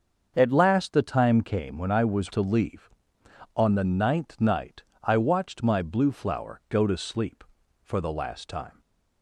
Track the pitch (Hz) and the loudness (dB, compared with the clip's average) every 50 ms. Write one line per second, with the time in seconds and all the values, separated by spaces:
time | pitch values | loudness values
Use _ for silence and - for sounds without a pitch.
0 | _ _ _ _ _ _ _ - 131 120 131 151 180 190 196 190 - - - 151 | _ _ _ _ _ _ _ 2 2 4 4 4 4 4 4 2 -2 0 0 0
1 | 135 - - 131 123 120 117 113 110 - 107 92 73 65 67 82 90 95 101 110 | 0 2 0 2 4 6 4 4 2 0 -4 -4 -4 -6 -8 -6 -2 0 0 2
2 | 117 113 98 101 95 - - 110 98 95 104 117 98 82 - - _ _ _ _ | 2 2 0 -2 -2 -2 -2 -4 -2 0 0 0 0 -2 -6 -16 _ _ _ _
3 | _ _ _ _ _ - - - - _ _ - 113 110 101 101 95 92 92 95 | _ _ _ _ _ -20 -20 -20 -20 _ _ 0 2 2 2 2 2 0 0 2
4 | 107 117 147 170 160 - - - 110 110 98 76 65 - _ - _ _ _ _ | 0 0 0 -2 -4 -8 -4 0 0 0 2 0 -4 -10 _ -20 _ _ _ _
5 | - - 110 113 113 139 175 185 190 - - - 117 117 107 95 90 78 85 113 | 0 0 2 2 2 2 0 -2 -2 -8 -8 -2 0 0 0 0 -2 -2 -2 0
6 | 143 143 127 - - 101 76 58 55 55 - - _ _ - 104 107 101 95 85 | 0 0 -2 -4 -6 -6 -6 -6 -8 -12 -16 -20 _ _ 0 0 0 0 0 -4
7 | - - - 110 113 - - _ - _ _ _ _ _ _ _ _ _ - 98 | -6 -8 -6 -6 -6 -6 -8 _ -20 _ _ _ _ _ _ _ _ _ -6 -4
8 | 82 80 78 76 71 62 - - - - - 76 64 - _ _ _ _ _ _ | -4 -4 -6 -6 -8 -8 -10 -14 -14 -12 -10 -12 -12 -12 _ _ _ _ _ _
9 | _ _ _ _ | _ _ _ _